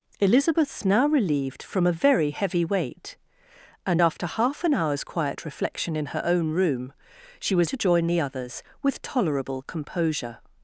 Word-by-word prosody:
Elizabeth's 280 - +3
now 210 +9 +5
relieved 150 - 0
from 180 -2 0
a 175 - +4
very 165 - +3
heavy 170 +1 -1
weight; 195 +2 -4 0.7
and, 175 -2 +3
after 170 +1 +2
half 245 - -1
an 325 -4 +4
hour's 150 - 0
quiet 155 -2 -4
reflection 160 +2 -3
in 150 -1 -2
her - - -4
own 170 -2 +1
room, 145 -7 0 0.5
she 195 - -1
was 175 -2 +3
to 170 - -2
join 175 -8 +3
the 170 0 +2
others 130 -3 -5 0.2
with 275 0 0
tolerable 135 - -2
composure. 150 -6 -3
170 Hz, 160 wpm, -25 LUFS, 145-200 Hz, 0.7 s, now